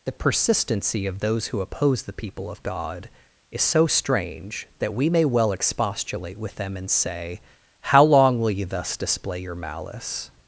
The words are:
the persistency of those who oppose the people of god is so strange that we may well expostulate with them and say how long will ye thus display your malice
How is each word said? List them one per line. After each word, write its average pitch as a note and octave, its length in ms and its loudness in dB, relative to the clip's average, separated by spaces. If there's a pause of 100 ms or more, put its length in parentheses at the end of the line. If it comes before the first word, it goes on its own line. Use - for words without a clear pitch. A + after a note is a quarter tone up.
the C3 60 -2
persistency A#2 920 0
of F#2+ 140 -4
those A2 280 -2
who G#2 140 -4
oppose C3+ 420 0
the G2+ 100 -10
people G2 360 -8
of F2+ 140 -12
god F2+ 460 -6 (420)
is A#2+ 100 -4
so D#3+ 240 4
strange F2+ 800 -2 (120)
that G#2 140 -2
we C3 160 2
may E3+ 160 4
well A#2 260 4
expostulate F#2+ 880 -2
with G2+ 200 -8
them G2 220 -4
and F#2 140 -8
say F2 500 -4 (400)
how C#3+ 240 8
long C3+ 340 6
will A2+ 120 2
ye G2 140 -2
thus F#2 320 -6
display F#2 440 -4
your F2+ 140 -8
malice E2+ 760 -8 (160)